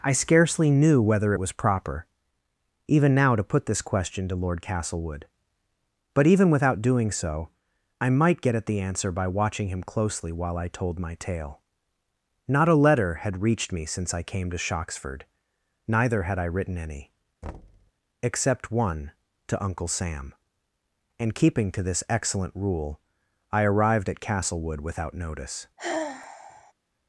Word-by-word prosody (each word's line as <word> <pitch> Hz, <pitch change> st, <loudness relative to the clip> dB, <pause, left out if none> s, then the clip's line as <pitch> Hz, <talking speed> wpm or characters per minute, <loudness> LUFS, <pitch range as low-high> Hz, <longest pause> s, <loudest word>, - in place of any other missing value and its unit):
I 140 Hz, -, +2 dB
scarcely 165 Hz, +2 st, +5 dB
knew 145 Hz, 0 st, +7 dB
whether 105 Hz, -2 st, +3 dB
it 100 Hz, -, +2 dB
was 95 Hz, -2 st, -3 dB
proper 95 Hz, 0 st, -2 dB, 0.8 s
even 145 Hz, -2 st, +5 dB
now 135 Hz, -2 st, +6 dB
to 105 Hz, -, +1 dB
put 145 Hz, +9 st, -1 dB
this 100 Hz, -5 st, -1 dB
question 95 Hz, +2 st, -3 dB
to 95 Hz, -, -4 dB
Lord 90 Hz, -1 st, -4 dB
Castlewood; 85 Hz, -3 st, -6 dB, 0.9 s
but 140 Hz, +3 st, +6 dB
even 195 Hz, -2 st, +7 dB
without 135 Hz, -7 st, +3 dB
doing 120 Hz, -3 st, +2 dB
so, 80 Hz, -4 st, -4 dB, 0.5 s
I 125 Hz, +1 st, +1 dB
might 165 Hz, +6 st, +4 dB
get 125 Hz, -2 st, +2 dB
at 115 Hz, -3 st, -2 dB
the 105 Hz, -1 st, -1 dB
answer 95 Hz, +1 st, -3 dB
by 95 Hz, +1 st, -3 dB
watching 105 Hz, +1 st, -2 dB
him 90 Hz, -1 st, -6 dB
closely 105 Hz, -4 st, -3 dB
while 85 Hz, +1 st, -5 dB
I 85 Hz, +1 st, -5 dB
told 90 Hz, 0 st, -6 dB
my 85 Hz, -1 st, -7 dB
tale. 80 Hz, -5 st, -9 dB, 0.8 s
Not 140 Hz, +6 st, +4 dB
a 165 Hz, -3 st, +7 dB
letter 110 Hz, -, +4 dB
had 95 Hz, -2 st, -5 dB
reached 110 Hz, -3 st, 0 dB
me 80 Hz, -4 st, -6 dB
since 90 Hz, +2 st, -4 dB
I 85 Hz, -, -4 dB
came 90 Hz, 0 st, -6 dB
to 90 Hz, -, -5 dB
Shoxford, 65 Hz, -4 st, -6 dB, 0.6 s
neither 115 Hz, -2 st, +2 dB
had 100 Hz, +2 st, -3 dB
I 90 Hz, -, -2 dB
written 90 Hz, +1 st, -4 dB
any, 75 Hz, -3 st, -12 dB, 1.1 s
except 125 Hz, +1 st, 0 dB
one 85 Hz, -11 st, -2 dB, 0.4 s
to -, -, -3 dB
Uncle 90 Hz, -3 st, -5 dB
Sam; 80 Hz, -6 st, -4 dB, 0.9 s
and 110 Hz, -2 st, -3 dB
keeping 120 Hz, -, +3 dB
to 100 Hz, -, -4 dB
this 90 Hz, -1 st, -1 dB
excellent 105 Hz, -5 st, -1 dB
rule, 80 Hz, -6 st, -4 dB, 0.5 s
I 105 Hz, +1 st, +2 dB
arrived 105 Hz, 0 st, +3 dB
at -, -, -5 dB
Castlewood 85 Hz, -7 st, -3 dB
without 85 Hz, +3 st, -7 dB
notice. 80 Hz, -6 st, -9 dB
95 Hz, 155 wpm, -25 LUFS, 85-115 Hz, 1.1 s, knew